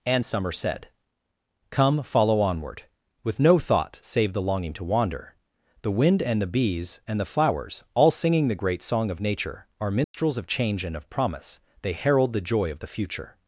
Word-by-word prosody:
And 125 -1 +2
Summer 95 -7 0
said, - - -2 0.8
"Come, 140 +2 +3
follow 110 -3 +3
onward, 90 -6 -3 0.4
with 110 +2 -3
no 170 +5 +7
thought - - 0
save 105 -4 +1
the 100 - -2
longing 95 -4 -3
to 90 - -9
wander, 105 -1 -2 0.5
The 105 - -2
wind, 165 - +4
and 115 -4 0
the 100 - -1
bees, 90 -5 -1
and 110 -2 -2
the - - -1
flowers, 155 +7 -1
all 155 +2 +7
singing 165 -4 +4
the 110 - 0
great 90 0 -2
song 110 -3 +1
of 90 - -8
Nature, 105 -2 -4
Are 105 -1 -2
minstrels 145 +5 -1
of 120 - -6
change 105 -7 -1
and 85 -2 -6
of 75 -1 -11
promise, - - -2 0.2
they - - -3
herald 135 -3 +3
the 105 - -1
joy 100 -2 0
of 75 - -11
the - - -11
Future." - - -6
110 Hz, 190 wpm, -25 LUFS, 95-130 Hz, 0.8 s, no